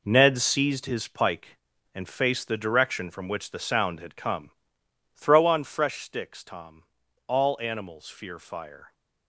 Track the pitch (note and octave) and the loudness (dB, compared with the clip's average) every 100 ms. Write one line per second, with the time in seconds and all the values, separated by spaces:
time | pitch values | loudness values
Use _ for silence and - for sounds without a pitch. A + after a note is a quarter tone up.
0 | G2+ B2 C#3 B2+ - C#3+ C#3+ C3+ - A#2+ | 6 8 8 6 -2 0 0 -2 -4 -6
1 | - - G#2+ E2+ - - _ _ _ G2 | -6 0 0 0 -10 -20 _ _ _ -12
2 | F2+ - B2+ B2+ - A2 G#2+ A#2+ C3 - | -10 0 0 0 -4 -4 0 2 2 -2
3 | F2+ - F#2 G2+ - - - A#2+ G2 D#2+ | -8 -8 -4 -4 -4 -10 -2 0 0 -4
4 | E2 - A#2 F2+ D2 _ _ _ _ _ | -14 -8 -6 -6 -8 _ _ _ _ _
5 | _ _ - D#3 E3+ D#3+ C3+ - D3 - | _ _ 6 6 6 2 -2 -2 -2 -2
6 | - B2+ F#2 - - F2+ E2 D#2+ _ _ | -10 -8 -10 -14 -16 -14 -14 -20 _ _
7 | _ _ - C3 C#3 C#3 A#2 A2+ F#2 D#2+ | _ _ -2 2 2 0 -4 -4 -8 -14
8 | - - G2 E2+ - E2+ D#2 C#2+ D2+ _ | -18 -14 -12 -12 -10 -12 -10 -18 -20 _
9 | _ _ | _ _